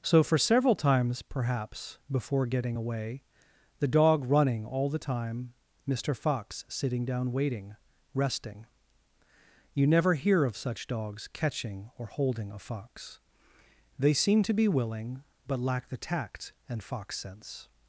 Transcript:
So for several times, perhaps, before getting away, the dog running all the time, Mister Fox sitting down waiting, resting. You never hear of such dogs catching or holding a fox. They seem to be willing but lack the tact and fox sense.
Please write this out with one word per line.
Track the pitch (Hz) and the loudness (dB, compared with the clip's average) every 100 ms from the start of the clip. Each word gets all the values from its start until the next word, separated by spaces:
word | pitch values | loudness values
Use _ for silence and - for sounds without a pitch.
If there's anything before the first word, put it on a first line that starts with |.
So | - 160 | 6 4
for | 147 156 | 6 2
several | - 233 254 | 4 4 4
times, | 208 143 131 120 123 | 2 4 4 2 -4
perhaps, | - 135 120 120 110 - - - - | -6 -4 -2 -2 -6 -10 -14 -16 -6
before | 135 - 135 123 | -4 -2 -2 0
getting | 127 120 | -2 -2
away, | 117 113 113 110 135 _ _ _ _ _ _ | -4 -4 -4 -6 -10 _ _ _ _ _ _
the | 139 | 2
dog | 151 160 156 | 6 6 4
running | 127 147 139 113 | 4 4 4 2
all | 110 131 139 | -4 -2 -2
the | 151 | -2
time, | - 120 117 120 123 _ _ _ - | -2 -2 -2 -6 -8 _ _ _ -4
Mister | 127 - | -2 -2
Fox | 135 156 127 - - - | 0 0 -2 -4 -14 -10
sitting | - 135 123 | -6 -2 -2
down | 123 123 127 | -2 -2 -2
waiting, | 123 143 113 98 104 _ _ _ | 0 -2 -2 -10 -18 _ _ _
resting. | 131 139 - 110 104 113 _ _ _ _ _ _ _ _ _ _ | 0 0 -2 -8 -14 -18 _ _ _ _ _ _ _ _ _ _
You | - 139 | 2 4
never | 165 175 | 6 4
hear | 160 175 190 | 2 4 4
of | 131 - | 2 -2
such | 123 113 - | -6 -6 -6
dogs | 120 107 104 - | -6 -4 -8 -14
catching | - 151 - 110 98 107 - | -4 -4 -2 -8 -8 -12 -12
or | 117 | -10
holding | - 135 117 101 | 0 0 0 -6
a | 101 | -10
fox. | - 110 104 - - - _ _ _ _ _ _ _ - | -10 -10 -10 -16 -18 -20 _ _ _ _ _ _ _ 0
They | 139 | 2
seem | 143 - 220 | 4 4 4
to | 202 | 4
be | 208 220 | 2 2
willing | 147 117 110 113 131 _ _ - | 2 0 -4 -6 -10 _ _ -6
but | 127 | -2
lack | 127 127 - | 0 -2 -4
the | 127 | -10
tact | - 170 113 - - _ - | -4 -4 -4 -12 -16 _ -8
and | 113 | -8
fox | - 117 98 - | -6 -8 -8 -10
sense. | 98 95 - - - _ | -10 -14 -16 -16 -18 _